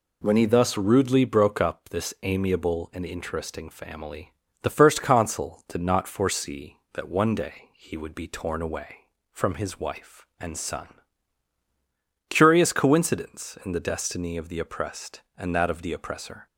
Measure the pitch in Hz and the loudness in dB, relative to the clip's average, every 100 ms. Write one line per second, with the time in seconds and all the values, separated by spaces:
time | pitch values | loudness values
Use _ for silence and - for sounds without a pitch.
0 | _ _ 104 107 113 120 123 - 98 127 | _ _ 2 4 6 4 4 2 4 4
1 | 127 131 123 107 104 - 85 - - 87 | 6 4 4 4 4 4 0 0 -8 -8
2 | - - 95 95 95 90 85 85 85 90 | -6 -8 -2 0 0 0 0 -2 -6 -10
3 | 85 87 - - - - 80 - 78 80 | -8 -8 -6 -8 -8 -12 -12 -14 -14 -10
4 | 76 76 - _ _ _ 117 - 151 - | -10 -12 -16 _ _ _ -4 6 6 6
5 | - 123 107 - 71 - - 87 87 92 | 4 4 4 -2 -8 -10 -10 -4 0 0
6 | - - 95 - - 71 73 _ _ - | 0 -2 -2 -2 -6 -12 -14 _ _ -12
7 | 80 87 110 107 71 - _ _ - 80 | -4 0 2 0 -4 -12 _ _ -14 -12
8 | 78 78 82 - 82 80 82 76 73 - | -10 -10 -12 -8 -6 -4 -4 -6 -10 -20
9 | _ _ _ - 104 95 98 - 78 67 | _ _ _ -4 -2 -2 -8 -6 -6 -8
10 | - - _ _ 85 78 - 69 - _ | -14 -20 _ _ -10 -8 -8 -8 -10 _
11 | _ _ _ _ _ _ _ _ _ _ | _ _ _ _ _ _ _ _ _ _
12 | _ _ _ - 156 170 170 - 135 160 | _ _ _ 6 6 8 4 2 4 4
13 | 170 98 - - - - 95 85 82 85 | 2 -4 -6 -14 -16 -10 -6 -4 -4 -6
14 | - 90 87 85 82 82 80 - 78 - | -6 -6 -6 -6 -6 -8 -8 -6 -6 -6
15 | - - _ - 90 87 85 82 85 78 | -16 -18 _ -10 -2 0 0 0 -6 -8
16 | - - - - - | -8 -10 -10 -16 -18